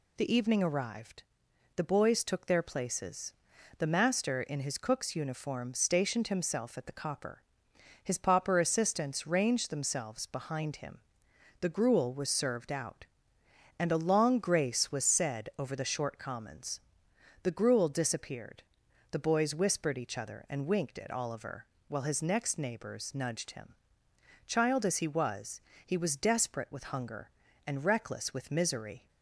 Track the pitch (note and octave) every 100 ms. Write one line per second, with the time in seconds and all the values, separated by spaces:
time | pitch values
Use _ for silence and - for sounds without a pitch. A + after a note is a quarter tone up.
0 | _ - - A#3 A3 G#3+ F3 C#3+ A#2+ G#2+
1 | A#2 - _ _ _ _ _ - E3+ G3
2 | A3 A3+ - F#3 - F3 - C#3+ B2 -
3 | F#2+ - - _ _ - - - D#3 E3+
4 | B3 B3+ - C3 - C#3+ C#3 - - B3+
5 | - E3 C#3+ B2 - B2+ B2 B2+ - F3
6 | G3 A#3 A3 F#3+ - C#3 A2+ - - -
7 | D#3 C#3 B2+ B2+ _ _ _ _ - -
8 | - F3+ - F#3 F#3 F3+ E3 - G#3+ -
9 | C#3+ - D3+ F3 G#3+ A#3+ - D3 C3+ C#3
10 | A2 A2 - C3 - D#3 D#3 C#3+ - -
11 | _ _ _ _ - _ F3+ G3 A#3+ G#3+
12 | B2 C3+ C#3 - C#3+ A#2+ - C#3 A#2 -
13 | - _ _ _ _ _ - - E3+ D#3+
14 | E3 G3+ A#3 B3+ F3 F3 C3 A#2+ - C#3+
15 | - - E3 A2+ - - C3 C3+ C3 -
16 | C#3+ - - B2 A2 - - - _ _
17 | _ _ - - F#3 E3 A3+ B3 E3 D#3
18 | D#3 D#3+ - B2 G#2+ - _ _ _ _
19 | _ D#3 D#3+ D#3 D3+ D3 G3 - D#3 C3
20 | A#2+ - A2 G#2+ - C#3 C#3 G#3 A#3+ -
21 | - A#2+ A#2+ A2+ - - - _ _ C#3+
22 | C3+ C#3+ D#3+ A3 - - C3 A2+ G#2+ G2+
23 | - C3+ B2+ A2 - - - - _ _
24 | _ _ _ - - A#3 A#3+ C4 G3+ -
25 | D#3+ D#3 C#3 G2+ A2+ - _ - - F3+
26 | E3+ C#3 G#3 A3+ - - - C3+ - C3+
27 | A#2 A2 - _ _ _ - C#3 D#3+ A3
28 | - A#2+ - C3 - D3 E3+ B2 G#2+ -
29 | _ _